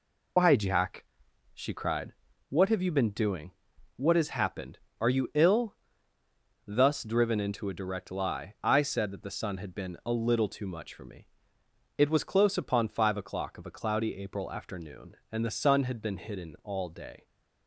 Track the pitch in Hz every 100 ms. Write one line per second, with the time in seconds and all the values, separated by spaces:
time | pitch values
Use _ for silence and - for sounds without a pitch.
0 | _ _ _ 175 175 135 101 90 92 -
1 | _ _ _ _ _ - - 90 87 76
2 | 80 _ _ _ _ 139 190 214 180 147
3 | 113 101 107 90 80 _ _ - - -
4 | 143 170 151 123 101 - 67 - _ _
5 | 117 131 123 147 170 220 226 _ _ _
6 | _ _ _ _ _ _ - 107 135 143
7 | 110 117 117 107 101 98 101 92 92 92
8 | - 95 95 69 73 - 110 139 147 -
9 | 104 95 98 - 107 95 95 92 92 87
10 | - 120 113 117 104 - 98 85 - -
11 | 64 57 - _ _ _ _ _ _ -
12 | 147 156 - 190 202 - 139 123 110 -
13 | 107 104 - 92 76 - 90 - 110 107
14 | 110 - 98 101 92 98 - 90 80 60
15 | 87 - _ 113 113 - 143 139 127 117
16 | 104 92 - 98 82 - 104 98 90 85
17 | 67 - _ _ _ _